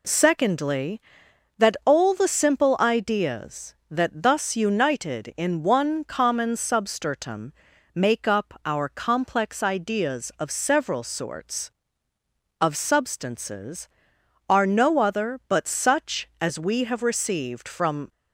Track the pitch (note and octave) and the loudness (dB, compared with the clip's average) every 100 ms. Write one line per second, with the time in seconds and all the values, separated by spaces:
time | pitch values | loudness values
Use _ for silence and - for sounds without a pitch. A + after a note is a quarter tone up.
0 | - - D4+ E4 A#3 E3+ C#3+ C#3 C#3 A3 | -4 4 4 4 0 0 -2 -2 -4 -8
1 | _ - _ _ _ - A3+ F#3+ - D#4 | _ -20 _ _ _ 2 2 4 4 6
2 | F#4+ F#4+ F#4+ - D4 C#4 C4+ C4 A#3 A#3 | 6 4 0 2 2 4 2 4 2 0
3 | G#3+ G#3+ D#3+ A#2 - - - _ _ D#3 | 0 0 0 -4 -10 -16 -18 _ _ -2
4 | E3+ D3+ A3 D4 - A#3 G#3 G3+ C#4 D4 | -2 2 2 2 -2 0 0 4 2 0
5 | D#3 A#2+ G#2 - F3 E3+ D#3+ C4 D4 D#4 | -4 -6 -8 -4 -2 -2 2 2 2 -4
6 | D4 - B3 A#3+ A#3 A#3 - A#3 G3+ - | -6 0 0 2 -2 -4 -2 -2 -2 -6
7 | D#3+ C#3 - G#2+ A2+ _ _ _ _ E3+ | -6 -6 -8 -10 -10 _ _ _ _ 0
8 | G3 A3+ A3+ G#3 - - - D3+ C#3+ - | 2 2 2 0 -2 -10 -4 -2 -4 -4
9 | - B3 C4 A#3+ G#3+ - G3+ F#3+ E3+ A3+ | -2 0 0 -4 -4 -2 -2 -2 -4 -2
10 | D#3 B2+ - - D3+ - - D4 - C3+ | -2 -4 -8 -8 -6 -4 0 0 0 -6
11 | A#2 - A#2+ E2 - - - _ _ _ | -6 -8 -8 -10 -10 -10 -10 _ _ _
12 | _ _ _ _ _ _ E3 D3 - D4 | _ _ _ _ _ _ -2 0 2 2
13 | C4 - C3 A#2+ - G2+ G#2 E3+ - _ | 0 -8 -8 -8 -10 -10 -10 -12 -16 _
14 | _ _ _ _ - G3 G3 G3+ C#4 D#4 | _ _ _ _ 2 4 4 4 4 4
15 | G#3 G#3 A3 B3+ _ F3+ - - B3+ D4 | 2 0 -4 -8 _ -2 0 0 2 2
16 | - - - _ E3 D#3+ E3 A#3 A#3 A#3+ | -2 -10 -10 _ -4 -2 -2 -2 -2 -2
17 | A#3 A#3 - F3+ B2+ A#2+ - - E3+ D3 | -2 -2 -4 -4 -4 -8 -12 -2 -2 -2
18 | C#3+ _ _ | -8 _ _